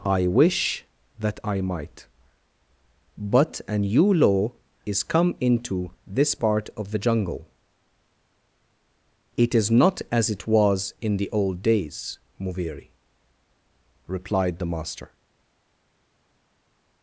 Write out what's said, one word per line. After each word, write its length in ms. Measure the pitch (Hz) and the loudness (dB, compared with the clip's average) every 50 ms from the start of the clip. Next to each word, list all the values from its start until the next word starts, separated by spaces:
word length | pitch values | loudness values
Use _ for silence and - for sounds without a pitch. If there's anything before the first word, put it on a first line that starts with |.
| - | 0
"I 240 | 98 98 95 92 | 0 0 2 2
wish 580 | 90 90 120 151 180 - - - - - - - _ _ _ _ _ _ - | 2 4 4 4 4 2 -2 -4 -6 -6 -8 -12 _ _ _ _ _ _ -6
that 200 | 104 107 - - - | -6 -6 -4 -4 -6
I 180 | 104 101 98 | -4 -4 -2
might; 460 | 95 92 90 82 76 - - - - _ _ _ _ _ _ _ _ _ _ _ _ _ _ _ _ _ _ _ _ _ _ | -2 -2 -4 -4 -6 -10 -14 -20 -20 _ _ _ _ _ _ _ _ _ _ _ _ _ _ _ _ _ _ _ _ _ _
but 440 | - 104 101 113 127 160 - - - - | -10 -4 2 4 4 2 2 -2 -14 -6
a 100 | - 107 | -4 -2
new 340 | 104 101 98 104 135 180 208 190 | 0 0 2 4 4 4 4 4
law 400 | 165 135 104 98 95 101 120 - _ _ _ _ _ _ | 4 4 4 4 2 0 -2 -4 _ _ _ _ _ _
is 180 | 104 101 - - | -6 -4 -4 -4
come 320 | - - 165 175 180 175 - | 0 0 2 2 2 0 0
into 520 | 131 123 123 113 - - 95 92 92 - - _ _ | 0 2 2 0 0 -4 -4 -4 -4 -6 -10 _ _
this 260 | - 98 123 147 - | -6 -2 0 0 0
part 380 | - - 117 107 107 107 104 - _ | 0 -2 0 0 0 0 -2 -4 _
of 140 | - 101 101 | -10 -8 -6
the 60 | 107 | -6
jungle. 520 | 104 101 120 117 113 101 87 73 - - _ _ _ _ _ _ _ _ _ _ _ _ _ _ _ _ _ _ _ _ _ _ _ _ _ _ _ _ _ _ _ _ _ _ _ _ _ _ | -2 0 2 2 2 0 -2 -6 -8 -10 _ _ _ _ _ _ _ _ _ _ _ _ _ _ _ _ _ _ _ _ _ _ _ _ _ _ _ _ _ _ _ _ _ _ _ _ _ _
It 180 | - 120 117 - | 0 0 2 2
is 160 | 117 104 104 | 0 2 4
not 320 | 113 120 135 120 - - - - | 4 4 4 4 2 -2 -8 -2
as 200 | 120 117 110 107 | -2 -2 0 -2
it 180 | 104 98 - | -4 -6 -2
was 460 | 113 110 110 107 101 98 95 98 - - _ | 2 4 4 6 4 2 0 -2 -8 -10 _
in 160 | - 107 104 | -4 -2 -2
the 120 | 95 98 - | -2 -2 -2
old 300 | - 107 101 95 92 90 | 0 0 0 0 -2 -2
days, 560 | 104 113 113 107 85 73 - - - - - _ _ _ _ _ | 0 2 2 2 0 -4 -10 -12 -12 -12 -14 _ _ _ _ _
Muviri," 520 | 98 92 87 92 87 80 73 71 - _ _ _ _ _ _ _ _ _ _ _ _ _ _ _ _ _ _ _ _ _ _ _ _ | -8 -6 -4 -4 -6 -6 -6 -10 -14 _ _ _ _ _ _ _ _ _ _ _ _ _ _ _ _ _ _ _ _ _ _ _ _
replied 500 | - 92 90 92 - 104 95 92 90 85 | -8 -8 -8 -4 -2 0 0 0 0 -2
the 80 | 87 90 | -2 -4
master. 460 | 85 85 80 80 - - - - - _ _ _ _ _ _ _ _ _ _ _ _ _ _ _ _ _ _ _ _ _ _ _ _ _ _ _ _ _ _ _ _ _ _ _ _ _ _ | -4 -4 -4 -6 -8 -10 -12 -16 -18 _ _ _ _ _ _ _ _ _ _ _ _ _ _ _ _ _ _ _ _ _ _ _ _ _ _ _ _ _ _ _ _ _ _ _ _ _ _